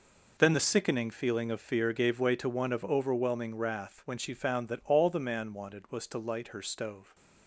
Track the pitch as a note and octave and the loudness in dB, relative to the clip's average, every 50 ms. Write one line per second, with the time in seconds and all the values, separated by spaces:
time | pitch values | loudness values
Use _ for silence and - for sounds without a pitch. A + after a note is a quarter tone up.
0 | _ _ _ _ _ _ _ _ D3+ D#3+ D#3 C#3 - - - G#3 - - D3 B2 | _ _ _ _ _ _ _ _ 6 6 6 4 2 2 2 2 2 2 0 0
1 | A#2 A2+ - - C#3+ B2 A#2 A#2 A#2 A#2 A2+ G#2 - - C3 A2+ A2+ A2+ A2+ A#2+ | -2 -4 -6 -2 0 0 0 0 -2 -4 -6 -6 -4 -2 0 2 2 2 2 2
2 | A#2+ A#2+ A#2+ B2 B2+ B2 B2 A#2+ - C3 A#2+ B2 B2+ B2+ B2 A#2 - F3 C#3+ C#3 | 2 2 2 2 2 2 2 2 0 -2 -2 0 -2 -2 -2 -4 -2 0 0 0
3 | B2+ C3+ B2+ A#2+ B2+ B2 A#2+ A#2+ A#2 A2+ A2 A2 A2+ A2+ A2 G#2 G2 - - - | 2 0 0 0 0 0 0 -2 -4 -6 -4 -2 -2 -2 -2 -4 -8 -10 -14 -16
4 | _ - B2+ A#2+ - - B2 - - C3 B2+ B2 A#2+ A2+ A#2 - - - D3 D3+ | _ -8 -8 -6 -6 -8 -8 -4 -2 -2 0 -2 -2 -4 -8 -8 2 4 6 6
5 | E3 F3 E3 E3 C3+ B2 A#2 A2+ A2+ A2 G#2 G2+ G2+ G2 G#2 G2+ G2 _ - A#2 | 6 4 2 0 -2 -2 -2 -4 -4 -6 -8 -10 -10 -10 -12 -14 -12 _ -8 -8
6 | - - - A#2+ A2 A#2 A2+ A#2 A#2+ - - G2+ - - - - A#2+ A2 G#2 G2 | -8 -6 -8 -6 -4 -4 -4 -4 -6 -8 -10 -10 -8 -8 -6 -6 -6 -6 -6 -12
7 | G2 - _ _ - _ _ _ _ | -18 -20 _ _ -20 _ _ _ _